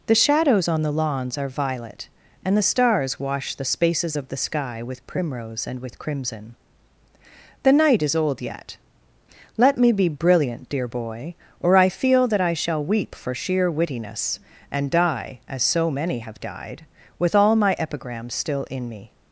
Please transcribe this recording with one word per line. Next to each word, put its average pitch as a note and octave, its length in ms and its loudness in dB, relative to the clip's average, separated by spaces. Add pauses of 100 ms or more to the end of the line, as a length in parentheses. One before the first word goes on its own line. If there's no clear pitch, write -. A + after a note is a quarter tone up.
The A3 80 6
shadows C#4+ 520 4
on D#3+ 140 0
the D3+ 100 0
lawns C#3+ 460 -2
are C#3 100 -4
violet, C3 600 -6 (340)
and G3 140 2
the G#3 60 2
stars G3+ 560 0
wash C#3 340 -4
the C3+ 120 -6
spaces E3+ 520 0
of C#3 140 -4
the C3+ 80 -6
sky B2+ 440 -4
with B2 240 -8
primrose B2 640 -6
and B2+ 140 -6
with B2 160 -10
crimson. A#2 580 -8 (1080)
The C4+ 100 6
night D4 280 4
is D3+ 140 0
old D3+ 260 0
yet. - 360 -10 (800)
Let C4+ 200 6
me A#3+ 140 6
be F#3+ 160 2
brilliant, D3+ 640 2
dear B2+ 180 -2
boy, A#2 480 -6 (260)
or F3+ 160 4
I F#3 120 8
feel B3+ 400 2
that G#3+ 120 2
I F3 140 2
shall D#3 300 -2
weep - 320 -2
for - 180 -6
sheer F#3 380 0
wittiness, B2 680 -4 (320)
and C#3 200 -2
die, D3+ 580 0
as C3 160 -6
so E3 260 0
many C#3+ 300 -2
have A2+ 200 -12
died, G#2+ 460 -12 (320)
with F3 160 0
all G#3+ 220 6
my G3+ 220 2
epigrams A#2+ 580 -6
still C#3 340 -2
in B2+ 180 -6
me." A2 240 -12 (200)